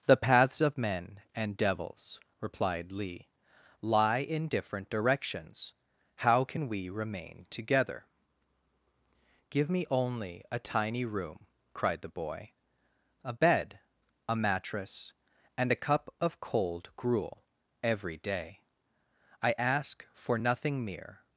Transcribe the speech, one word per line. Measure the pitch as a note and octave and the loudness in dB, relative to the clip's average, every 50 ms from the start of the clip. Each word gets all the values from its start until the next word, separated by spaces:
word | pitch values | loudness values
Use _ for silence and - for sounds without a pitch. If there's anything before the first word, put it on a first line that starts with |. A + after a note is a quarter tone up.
| _ | _
"The | - C3+ | 6 6
paths | - - B2+ C3 B2 C3 C3 - - | 6 8 6 8 8 8 6 4 0
of | D#3 D3 - - | 0 0 2 0
men | A#2+ G#2+ F#2+ F2 F2 F#2+ G2+ G2+ - _ _ | -2 -2 -2 -4 -6 -10 -16 -20 -20 _ _
and | A2+ A2 G#2 G2+ | -4 -4 -4 -2
devils," | - G#2+ G2 F#2 F2 E2 - - - - - - - - _ _ _ | 2 2 2 2 0 -4 -8 -10 -16 -18 -18 -18 -18 -20 _ _ _
replied | - G#2+ - - G#2+ F#2 F2 E2+ E2+ F2+ | -10 -10 -2 0 0 0 0 -2 -6 -6
Li, | F#2+ G2 G#2 F2+ F2 F2+ - _ _ _ _ _ _ - _ - _ _ | -6 -6 -6 -6 -8 -12 -16 _ _ _ _ _ _ -20 _ -20 _ _
"lie | - A2 A2+ G#2+ G#2+ G#2+ A2+ | 0 4 6 6 6 6 4
in | C3 C#3 - D#3+ D#3 D#3+ | 0 0 -2 -2 -4 -2
different | D#3 - G2+ - - - G2+ F#2+ _ | 0 -2 -2 -2 -4 -8 -8 -6 _
directions. | A2+ G#2+ G#2+ B2 C3+ - - - - F2+ D#2 - - - - - _ _ _ _ _ _ _ _ _ | -4 0 2 2 2 2 0 -8 -8 -8 -12 -14 -14 -14 -14 -14 _ _ _ _ _ _ _ _ _
How | - - A#2+ A#2 B2+ C3+ | 0 4 4 4 4 4
can | - - E3 D3+ | 0 -4 -6 -4
we | A#2+ G#2+ G2 F#2 F2+ | -2 -4 -4 -4 -6
remain | F#2+ A2 G#2+ A2 G2+ F2+ D#2+ D#2+ E2 E2+ F#2 _ | -6 -6 -6 -6 -6 -8 -10 -12 -16 -20 -8 _
together?" | - - A2+ - C3+ C3+ B2 - C2+ A1+ - _ _ _ _ _ _ _ _ _ _ _ _ _ _ _ _ _ _ _ _ _ _ _ _ _ _ _ _ _ | -8 -8 0 2 2 2 2 0 -6 -12 -14 _ _ _ _ _ _ _ _ _ _ _ _ _ _ _ _ _ _ _ _ _ _ _ _ _ _ _ _ _
"Give | - C#3+ D3 D3 | 0 0 0 2
me | F3+ F3+ E3+ - | 0 -2 0 0
only | C#3 B2+ B2+ B2 B2 A#2 G#2+ F2+ F2 F#2 - _ | 0 0 2 0 -2 -4 -6 -6 -8 -12 -10 _
a | - | -8
tiny | A#2+ - - - A2+ G#2+ A2 A#2 B2 B2 | -6 -6 -2 0 0 0 0 -2 -2 -2
room," | A2+ G#2+ G2+ F2 D#2 F2+ - - _ _ _ _ _ _ | -2 -2 -4 -4 -4 -8 -14 -20 _ _ _ _ _ _
cried | - - G2 E2+ E2 | -2 -2 -2 -2 -2
the | - E2 | -8 -10
boy, | _ F2 E2 D2+ D#2 F2+ G2 - _ _ _ _ _ _ _ _ _ _ _ _ _ _ - | _ -6 -6 -6 -6 -8 -12 -16 _ _ _ _ _ _ _ _ _ _ _ _ _ _ -10
"a | C3 A#2+ | -10 0
bed, | - D#3 F3 D#3 G2+ - - - - _ _ _ _ _ _ _ _ _ | 2 4 4 4 4 0 -4 -12 -20 _ _ _ _ _ _ _ _ _
a | - A2+ | -2 0
mattress, | A2+ G#2+ G#2 F#2+ F#2+ - - - G#2 G2 - - - - - _ _ _ _ _ _ _ _ _ | 2 2 2 2 0 -2 -6 -6 -6 -6 -6 -6 -8 -8 -10 _ _ _ _ _ _ _ _ _
and | - B2+ B2+ | -2 2 2
a | - - - | 0 0 2
cup | - D3 D3+ _ - _ _ | 0 0 0 _ -8 _ _
of | F3 E3 - _ | -2 -2 -2 _
cold | - - - A#2 F#2+ F2 E2+ E2+ - - _ | -8 -2 0 0 0 0 -4 -6 -10 -14 _
gruel | - - B2 B2 G#2+ E2+ - - - _ _ _ _ _ _ _ _ - | -4 0 2 2 2 0 -4 -10 -16 _ _ _ _ _ _ _ _ 0
every | A#2 A2+ G2 G2+ F2 D#2+ | 0 0 0 -4 -8 -8
day. | D#2+ - G2+ G2 F2+ D#2+ E2 F#2 _ _ _ _ _ _ _ _ _ _ _ _ _ _ _ - _ | -6 -4 -4 -4 -4 -4 -8 -14 _ _ _ _ _ _ _ _ _ _ _ _ _ _ _ -10 _
I | - A#2+ A#2 | 0 0 0
ask | - A#2+ B2+ C3+ C#3+ C#3 - - _ - _ _ | 2 0 0 0 0 -2 -6 -8 _ -12 _ _
for | - - - A#2+ | -12 -2 -2 -2
nothing | A2+ A2+ A#2+ B2+ - - D3+ C#3+ C3 A#2+ | 0 2 0 0 0 -2 -2 -2 -2 -4
mere." | G#2 F2+ - - - G2 - _ _ _ | -4 -6 -8 -12 -16 -20 -20 _ _ _